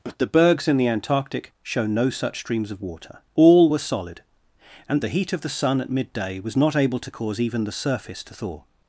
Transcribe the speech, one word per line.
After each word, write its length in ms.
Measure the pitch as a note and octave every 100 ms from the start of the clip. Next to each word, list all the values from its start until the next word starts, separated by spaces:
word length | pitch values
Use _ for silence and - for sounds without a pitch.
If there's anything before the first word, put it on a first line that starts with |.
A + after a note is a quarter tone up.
But 140 | A#2 -
the 100 | B2
bergs 400 | D#3+ E3+ E3+ -
in 100 | C3+
the 100 | B2
Antarctic 640 | A2+ - C#3 C#3 B2 - _
show 240 | - C3
no 240 | G#2+ G#2+ C3
such 300 | - A#2 -
streams 340 | - A2+ G#2
of 100 | G2
water. 380 | F#2+ E2 - - _ -
All 340 | D#3+ F3 E3
were 100 | D3
solid, 440 | - A2 F2 E2+ _ _ _ _ - - -
and 140 | C#3+
the 60 | G#2+
heat 240 | E3 G3
of 100 | E3+
the 80 | D3
sun 300 | - C#3 C3+
at 100 | B2
midday 500 | C3 - A2 F#2+ F#2+
was 160 | G#2+ C3+
not 200 | D3+ D3
able 240 | C3+ B2+
to 100 | -
cause 300 | - A2 G#2
even 240 | A#2 A#2
the 80 | G#2+
surface 500 | - C#3+ B2+ - F#2
to 100 | -
thaw. 320 | - G2+ D2+ _ _